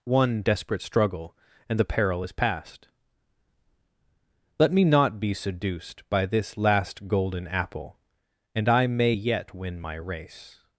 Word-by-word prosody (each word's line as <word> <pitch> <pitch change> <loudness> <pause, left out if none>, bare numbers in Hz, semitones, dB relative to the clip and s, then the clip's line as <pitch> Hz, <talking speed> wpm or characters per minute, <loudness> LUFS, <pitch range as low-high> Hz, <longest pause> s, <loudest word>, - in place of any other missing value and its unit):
One 125 -3 +3
desperate 105 +1 -1
struggle, 90 -7 -1 0.3
and 115 -1 -1
the 110 - +5
peril 95 -5 0
is 90 - -7
past; - - -3 1.7
let 155 +2 +5
me 190 0 +5
not 145 -8 +5
be 105 -2 -1
seduced 95 -2 -7
by 95 -2 +1
this 110 +1 -2
last 100 -2 +1
golden 95 -3 -1
apple, 90 +1 -5 0.6
and 110 +1 +1
I 125 +2 +6
may 120 -1 +3
yet 115 -2 -2
win 90 -2 -8
my 80 -2 -8
race." 80 0 -11
100 Hz, 140 wpm, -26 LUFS, 90-115 Hz, 1.7 s, I